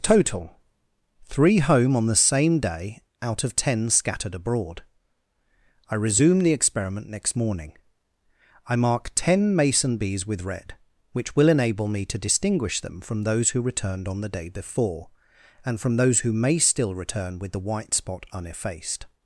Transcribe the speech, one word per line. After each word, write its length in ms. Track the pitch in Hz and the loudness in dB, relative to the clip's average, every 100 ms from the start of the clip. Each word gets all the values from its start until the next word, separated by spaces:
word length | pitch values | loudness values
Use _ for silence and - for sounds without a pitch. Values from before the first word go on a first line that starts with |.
Total: 500 | - 214 - 92 82 _ _ _ _ _ _ _ | 6 4 4 -2 -10 _ _ _ _ _ _ _
three 340 | - - 160 214 | -8 2 4 4
home 360 | 143 135 127 | 4 4 4
on 120 | 127 113 | 4 2
the 80 | |
same 440 | 110 - 139 156 160 | 4 2 4 2 2
day, 420 | 107 82 95 110 _ _ | 0 -6 -10 -12 _ _
out 220 | 120 107 | -6 -4
of 120 | 127 | -2
ten 320 | - - 113 113 | -2 0 0 2
scattered 420 | - - - 101 | 0 0 -6 -8
abroad. 480 | 90 98 120 85 82 - _ _ _ _ _ _ _ _ _ _ | -6 -2 -2 -4 -10 -20 _ _ _ _ _ _ _ _ _ _
I 60 | |
resume 440 | 107 110 104 156 185 | -2 0 6 6 6
the 140 | 170 | 4
experiment 540 | 143 - 107 95 98 107 | 2 0 0 -4 -6 -8
next 280 | 104 - | -6 -4
morning. 420 | 123 113 92 73 - _ _ _ _ _ _ _ _ | 0 0 -2 -8 -18 _ _ _ _ _ _ _ _
I 120 | - 120 | -2 2
mark 340 | 120 117 - | 2 2 0
ten 420 | - - 185 208 | 0 2 2 4
Mason 420 | 185 143 127 135 113 | 2 2 2 0 -2
bees 280 | 101 98 | -2 -4
with 160 | 101 98 | -4 -6
red, 320 | 92 87 - - _ _ _ | -6 -8 -12 -20 _ _ _
which 240 | 123 - | -8 -2
will 140 | - 156 | 4 4
enable 380 | 151 120 101 104 | 4 2 0 -2
me 180 | 104 | -4
to 200 | 98 101 | -4 -6
distinguish 560 | 101 - 202 185 110 - | -2 0 2 0 -2 -6
them 180 | - 85 | -8 -12
from 240 | - 110 | -6 -4
those 260 | 107 113 113 | 0 0 0
who 100 | 123 | 0
returned 460 | 123 - 98 95 95 | -2 -4 -6 -6 -6
on 140 | 98 | -6
the 80 | 104 | -6
day 200 | 95 85 | -8 -10
before 600 | 98 - - 110 80 82 _ _ _ - _ | -12 -6 -2 -2 -4 -14 _ _ _ -20 _
and 160 | 131 113 | -8 -4
from 180 | 127 117 | 0 2
those 240 | 127 120 | 4 4
who 120 | 120 | 2
may 240 | 110 123 165 | 0 2 4
still 380 | - - 110 | 2 2 -2
return 420 | 92 90 113 90 90 | -4 -6 -6 -6 -8
with 140 | 95 | -8
the 80 | 98 | -6
white 340 | 95 107 - | -4 -6 -2
spot 320 | - - 92 - | -4 -4 -12 -10
uneffaced. 720 | 95 85 87 107 82 - - - _ | -12 -10 -8 -8 -8 -8 -10 -10 _